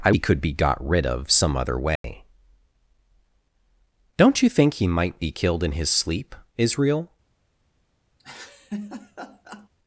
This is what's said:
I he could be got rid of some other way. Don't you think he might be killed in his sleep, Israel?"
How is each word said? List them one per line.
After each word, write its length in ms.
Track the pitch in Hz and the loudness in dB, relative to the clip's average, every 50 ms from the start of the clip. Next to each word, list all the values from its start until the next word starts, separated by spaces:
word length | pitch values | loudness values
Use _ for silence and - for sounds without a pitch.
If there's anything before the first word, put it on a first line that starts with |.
| - | 4
I 80 | 98 | 4
he 80 | 104 95 | 2 2
could 200 | - - 87 69 | 2 0 0 0
be 120 | 71 80 | 0 -4
got 340 | 69 - 80 71 64 - 69 | 0 0 0 0 0 -2 -2
rid 200 | 69 87 87 69 | 0 0 0 0
of 260 | 64 62 60 69 - | 0 -4 -4 -2 -2
some 240 | - - 98 80 69 | 0 2 2 0 0
other 220 | 65 64 - 62 | -2 -2 -2 -4
way. 460 | 62 65 78 78 - - - - - - _ _ _ _ _ _ _ _ _ _ _ _ _ _ _ _ _ _ _ _ _ _ _ _ _ _ _ _ _ _ _ _ _ _ _ _ _ _ - | -2 -2 -2 -4 -4 -6 -16 -16 -16 -20 _ _ _ _ _ _ _ _ _ _ _ _ _ _ _ _ _ _ _ _ _ _ _ _ _ _ _ _ _ _ _ _ _ _ _ _ _ _ 6
Don't 240 | 190 262 269 - | 6 6 6 4
you 80 | 262 233 | 2 4
think 240 | - - 147 147 - | 4 4 4 4 4
he 140 | - 101 90 | 0 0 2
might 300 | 85 85 87 90 - - | 2 2 0 0 -2 -4
be 140 | 87 78 | -6 -6
killed 320 | - - - 90 85 82 87 | -2 0 0 0 0 0 -2
in 80 | 80 | -2
his 180 | 69 80 80 - | -2 -2 -2 -2
sleep, 460 | - - - - 82 107 139 _ - - - _ _ - | -2 -2 -2 -2 -4 -6 -6 _ -18 -20 -20 _ _ 0
Israel?" 540 | 117 117 - - 139 139 147 156 170 - _ _ _ _ _ _ _ _ _ _ _ _ _ _ _ _ _ _ _ _ _ _ _ - - - - - - _ _ _ 208 208 - - 311 233 - - _ - - - - _ _ - - 208 - _ _ _ _ | 0 0 2 0 0 0 0 -2 -4 -8 _ _ _ _ _ _ _ _ _ _ _ _ _ _ _ _ _ _ _ _ _ _ _ -20 -20 -20 -20 -20 -20 _ _ _ -10 -10 -10 -12 -14 -16 -18 -18 _ -18 -18 -18 -20 _ _ -20 -20 -20 -20 _ _ _ _